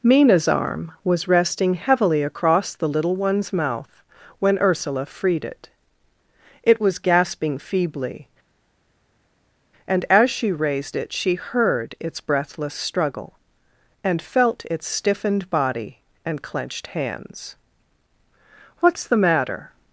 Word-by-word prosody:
Mina's 240 - +7
arm 160 - -1
was 180 -1 0
resting 180 +1 +3
heavily 185 - +2
across 165 +5 +1
the 160 - -3
little 155 +5 0
one's 195 +1 -1
mouth 145 -10 -4 0.4
when 195 0 +3
Ursula 150 -9 0
freed 175 +2 -2
it. - - -12 0.9
It 230 -1 +5
was 190 -4 +1
gasping 175 -5 +1
feebly, 155 -8 -4 1.6
and 185 -1 0
as 215 +7 +7
she 220 -4 -1
raised 145 -4 -3
it - - -5
she 185 -2 0
heard 185 - -1
its 165 0 -7
breathless 145 +1 -3
struggle 155 -7 -3 0.7
and 175 -4 0
felt 245 +4 +1
its 165 -1 -5
stiffened 200 -2 -1
body 130 -7 -2 0.2
and 160 -4 -5
clenched - - -7
hands. - - -7 1.2
'What's 350 0 +3
the 240 - +3
matter?' 165 -9 +1
175 Hz, 115 wpm, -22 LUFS, 155-195 Hz, 1.6 s, Mina's